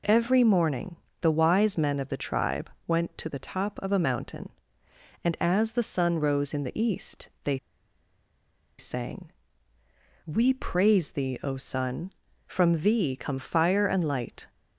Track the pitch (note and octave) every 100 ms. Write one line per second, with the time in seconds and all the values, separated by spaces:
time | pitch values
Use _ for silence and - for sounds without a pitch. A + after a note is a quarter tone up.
0 | - A3+ A3+ B3+ A#3 F#3 D#3+ C3 - -
1 | _ _ E3 D#3 D#3+ F#3+ G#3+ - D3+ C#3
2 | C3 C3+ - A#2 G2+ C#2 - - - E3
3 | E3+ - - C3+ - F#3 G3+ - F#3+ G3
4 | D3+ A#2+ - - - _ _ _ _ _
5 | - _ F3 D#3+ E3+ F#3+ A3 - A3+ -
6 | F3 E3+ D3 C#3+ C#3+ D3 C#3 - A#3 F3+
7 | - - - _ - C3+ _ _ _ _
8 | _ _ _ _ _ _ _ - - B2+
9 | A#2+ - - _ _ _ _ _ _ _
10 | _ _ - E3 B3 C4 - F3 G#3 G3+
11 | D#3+ - C3+ B2+ - C3+ - C3 B2+ C3+
12 | F3+ _ _ _ _ - E3+ E3 F3 A#3
13 | D3+ C3 - C3+ - E3 E3+ G3 G#3 F#3+
14 | D#3+ C#3 A#2+ - - _ _